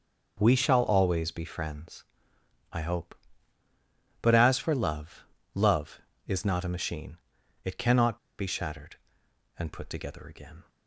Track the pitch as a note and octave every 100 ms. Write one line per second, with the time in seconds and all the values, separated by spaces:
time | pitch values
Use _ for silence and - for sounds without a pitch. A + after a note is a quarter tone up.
0 | _ _ _ - G#2+ C3 - B2+ - G2
1 | F#2 E2+ D#2+ - D#2+ - D#2 D2 D#2+ -
2 | _ _ _ _ _ _ _ E2 D#2+ F2
3 | - - _ - _ _ _ _ _ _
4 | _ _ A#2 A2+ B2 C3 - C#3 F#2 D2+
5 | D2 - _ _ _ G2 G#2 E2 D2 -
6 | _ _ - F#2+ G2+ F2+ F2 F2 - D#2+
7 | D2+ E2 _ _ _ _ - - A#2+ B2
8 | A#2 A2 _ - F#2+ - E2 D2+ D2 -
9 | _ _ _ _ _ - E2 - - D2+
10 | D2+ C#2+ D2+ - C#2+ D2+ - _